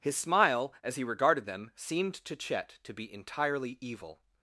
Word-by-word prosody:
His 145 0 -1
smile, 165 - +4
as 125 - -5
he 135 - -4
regarded 115 -3 +3
them, 105 +3 -10
seemed 180 +3 -2
to - - -10
Chet - - -5
to - - -12
be 110 0 -11
entirely 130 +4 -3
evil. 95 -10 -12
125 Hz, 175 wpm, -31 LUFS, 110-145 Hz, -, smile